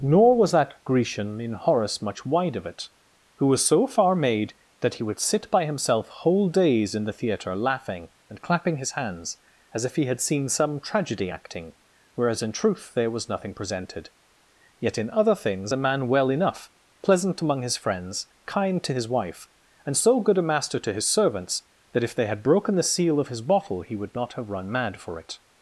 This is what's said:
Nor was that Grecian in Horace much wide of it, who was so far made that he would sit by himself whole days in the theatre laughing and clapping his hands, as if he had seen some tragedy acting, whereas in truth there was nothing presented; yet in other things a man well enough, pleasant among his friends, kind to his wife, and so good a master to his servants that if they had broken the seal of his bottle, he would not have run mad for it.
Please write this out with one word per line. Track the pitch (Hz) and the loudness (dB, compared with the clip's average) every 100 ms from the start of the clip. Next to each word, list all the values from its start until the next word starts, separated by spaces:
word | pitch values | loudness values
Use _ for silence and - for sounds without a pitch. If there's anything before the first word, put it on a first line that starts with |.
Nor | 139 170 233 | 6 8 8
was | 247 180 | 8 6
that | 170 143 - | 4 2 -4
Grecian | - 127 117 - 104 107 | 0 2 2 -4 -6 -6
in | 117 | -8
Horace | 110 - 139 104 - | -2 2 2 2 -4
much | 104 98 | -6 -6
wide | 127 160 180 | -2 0 0
of | 110 | -4
it, | - - - _ _ _ _ | -8 -12 -16 _ _ _ _
who | _ | _
was | 139 127 | 2 4
so | - 156 | 4 4
far | 262 - 185 | 4 2 4
made | 185 135 107 107 - _ _ | 4 2 0 -2 -6 _ _
that | 123 | -4
he | - | -2
would | 110 104 | -6 -4
sit | - 214 - | -2 -2 2
by | 196 | 0
himself | 151 139 - 113 - | 0 -4 0 0 0
whole | - 165 190 196 | -2 2 4 2
days | 180 175 117 101 | 4 4 4 2
in | 107 | -2
the | 107 | -4
theatre | - 117 98 - | -4 -4 -2 -4
laughing | 95 123 131 - 90 82 _ _ | -2 -2 -4 -6 -10 -12 _ _
and | 107 | -16
clapping | - 175 180 156 | -2 0 0 -4
his | 131 | -6
hands, | - 117 85 82 - _ _ _ | -6 -6 -8 -12 -14 _ _ _
as | 113 | -4
if | 123 - | -2 -2
he | |
had | 127 123 | -2 -2
seen | - 147 135 | 0 -2 0
some | - 151 147 | 0 0 -2
tragedy | - 214 165 113 92 | -2 -2 -2 -4 -4
acting, | 85 - 87 82 - _ _ _ - | -6 -10 -12 -12 -18 _ _ _ 0
whereas | 120 110 | 0 0
in | 110 | -4
truth | - 220 185 - | 2 2 2 -4
there | - 113 | 0 0
was | 117 - | -2 -6
nothing | 98 104 | -6 -6
presented; | - 98 92 92 95 - _ _ _ _ _ _ _ | -10 -6 -6 -6 -12 -14 _ _ _ _ _ _ _
yet | 113 - | -2 -2
in | 110 | -2
other | - 214 202 | 2 2 2
things | 110 95 98 | 0 -4 -4
a | 131 | -2
man | 135 135 127 | 0 -2 2
well | 135 131 | 2 2
enough, | 139 175 - - _ _ _ | 2 0 -2 -20 _ _ _
pleasant | - 185 185 - | 2 4 2 0
among | 160 139 | 0 0
his | 123 - | -2 -2
friends, | - 92 90 - - _ - | -2 -2 -4 -10 -12 _ -6
kind | 202 190 180 | -2 0 -2
to | - | -2
his | 127 113 | -4 -2
wife, | 123 90 - - _ _ _ | -2 -2 -10 -20 _ _ _
and | - 135 | -4 2
so | 233 254 | 4 4
good | 208 190 | 4 2
a | |
master | 165 151 - 127 | 2 0 -2 -4
to | - | -2
his | 101 - | -2 0
servants | - 196 101 90 - _ _ _ | 2 2 0 -6 -8 _ _ _
that | 123 | -2
if | 117 | 0
they | - 107 | -2 -2
had | 107 | 0
broken | 117 185 208 185 | 2 2 4 0
the | |
seal | - - 170 147 | 0 0 2 2
of | 135 | -2
his | 120 | -6
bottle, | 120 196 - 92 | 0 0 0 -8
he | 82 107 | -6 -6
would | 101 | -6
not | 123 123 | -6 -6
have | - 110 | -8 -8
run | 98 95 | -8 -4
mad | 123 117 92 | -4 -4 -6
for | - 82 | -12 -12
it. | - - _ _ | -12 -18 _ _